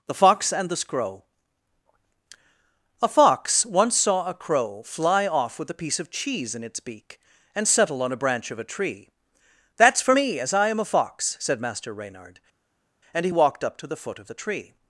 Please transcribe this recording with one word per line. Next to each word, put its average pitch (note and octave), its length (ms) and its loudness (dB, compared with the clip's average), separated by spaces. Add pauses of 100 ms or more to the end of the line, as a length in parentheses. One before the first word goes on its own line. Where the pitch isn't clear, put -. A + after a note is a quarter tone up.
THE C#3+ 80 -6
FOX G3 360 6
AND F3+ 180 -4
THE E3+ 140 -4
CROW G#2 400 -6 (1800)
A A#3 40 2
fox - 600 4
once G#3+ 280 2
saw F#3 300 2
a F3+ 80 -6
Crow A2+ 480 -2
fly F#3 460 0
off D#3 320 -2
with D#3+ 100 -8
a E3+ 100 -10
piece D3+ 200 -4
of E3 100 -10
cheese C#3+ 460 -6
in A2+ 80 -10
its A2+ 160 -12
beak - 400 -16 (340)
and G#3 140 -2
settle D#3+ 340 2
on B2+ 100 -2
a C3 60 -4
branch B2 320 -2
of A#2 80 -10
a A2 80 -10
tree. B2 440 -8 (680)
"That's A#3+ 240 4
for C4 140 2
me, C4 260 0
as C3 140 -4
I G3+ 160 2
am A3 100 -2
a G#3 60 -4
Fox," - 560 -2
said B2+ 200 -4
Master A#2 320 -8
Reynard, F#2+ 460 -16 (760)
and E3+ 100 -2
he F#3 60 0
walked D#3+ 340 2
up A#2+ 140 -4
to D#3 100 -2
the C#3+ 140 2
foot A2 180 -10
of G2+ 120 -20
the - 80 -12
tree. E3 400 -8 (140)